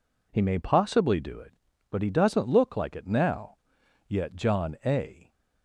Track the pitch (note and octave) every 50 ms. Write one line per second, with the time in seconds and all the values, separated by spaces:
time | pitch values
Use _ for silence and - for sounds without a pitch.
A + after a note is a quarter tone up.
0 | _ _ _ _ _ _ - A2 G2+ F#2+ F#2+ F2+ - - - E3 G3+ G#3 - A#3+
1 | F#3 C3+ G2+ E2 C#2+ - A#1+ A1+ A#1 - _ _ _ _ _ _ _ _ - G2
2 | G#2 G2+ F#2+ D#3 F#3+ G#3+ - G#3+ A#2 A#2 D#3 A#3 C4 - - A2 E2 C#2 - D#2
3 | D2 F2 G#2 B2 E3+ E3+ F#2+ F2+ G#2+ - - _ _ _ _ _ _ _ _ _
4 | _ _ G2+ G2 F2 D#2 F2 F2+ - A2+ G#2 F#2+ F2 D#2+ D2+ - - B2 C#3 C3
5 | - D2+ - - - _ _ _ _ _ _ _